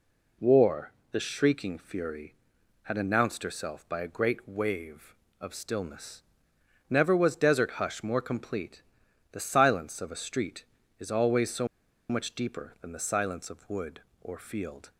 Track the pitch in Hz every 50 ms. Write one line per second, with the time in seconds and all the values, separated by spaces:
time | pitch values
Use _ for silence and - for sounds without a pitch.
0 | _ _ _ _ _ _ _ _ 107 120 131 135 120 98 78 73 - - _ _
1 | _ _ - 113 - - - - 143 143 139 - - 98 87 80 - - - 95
2 | 85 80 78 76 76 76 _ _ _ _ _ _ _ _ _ _ _ - 107 104
3 | 101 95 107 113 120 104 - - - 87 - - - 80 76 - - _ 85 85
4 | 87 85 82 - 113 117 117 - - - 98 101 104 107 98 87 82 80 76 76
5 | - - _ _ _ _ _ _ - 92 - - - - 117 104 92 78 71 -
6 | - - - - _ _ _ _ _ _ _ _ _ _ _ _ _ _ 127 139
7 | 156 165 190 175 175 160 131 - 151 147 151 131 113 - - - 104 85 - -
8 | - 107 117 127 - - 127 113 - - - 107 82 - - - _ _ _ _
9 | _ _ _ _ _ _ - 101 - - - 135 135 139 113 87 78 73 - -
10 | 95 80 82 - - - - 135 107 82 - - - _ _ _ _ _ _ _
11 | - 95 107 110 120 120 120 120 117 110 - - 127 120 _ _ _ _ _ _
12 | _ - 120 113 - - _ - 127 113 - - 71 - - _ - 85 82 82
13 | - - 110 101 101 95 90 82 - - 85 - - _ 101 98 85 76 - -
14 | _ _ _ _ _ - 90 - - - - 107 92 78 71 69 - - _